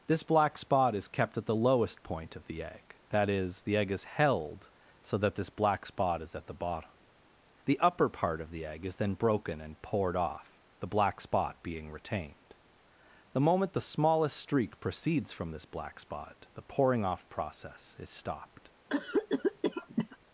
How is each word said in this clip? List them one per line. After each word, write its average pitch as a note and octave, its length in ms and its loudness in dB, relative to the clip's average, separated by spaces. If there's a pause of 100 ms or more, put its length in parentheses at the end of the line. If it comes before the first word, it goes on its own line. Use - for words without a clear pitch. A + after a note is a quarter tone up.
This D#3+ 160 2
black D#3 360 4
spot C3 380 4
is F#2+ 120 -2
kept - 300 0
at A2 80 -4
the A2+ 100 2
lowest A#2 480 4
point E2 320 -8
of - 100 -14
the D#2+ 180 -8
egg, - 320 -14 (140)
that G#2 200 4
is, F#2 340 0
the G#2 120 2
egg G#2 160 2
is F#2+ 140 -2
held F#2 680 0 (320)
so - 140 -2
that G2 180 2
this G2 140 -4
black G2+ 360 0
spot F2 360 -2
is - 140 -10
at - 120 -10
the - 60 -12
bottom. E2 360 -4 (760)
The C#3+ 140 2
upper E3+ 300 4
part E2 320 -2
of D#2 80 -8
the E2 160 -8
egg D#2 200 -10
is F#2 100 -4
then G2+ 200 0
broken G#2+ 460 2
and D#2 200 -14
poured F#2+ 340 0
off, D2+ 480 -4 (160)
the - 80 -6
black G2 320 0
spot - 440 -2
being D#2+ 260 -8
retained. D#2 680 -8 (800)
The C3 80 4
moment F3+ 320 4
the B2 80 0
smallest D#3+ 560 0
streak - 420 0
proceeds C#3+ 520 -2
from E2 200 -6
this D2+ 140 -12
black D2+ 340 -10
spot - 540 -14
the - 80 -14
pouring B2+ 420 2
off F2+ 240 -2
process - 720 -10
is F2 100 -12
stopped. - 640 -12 (1600)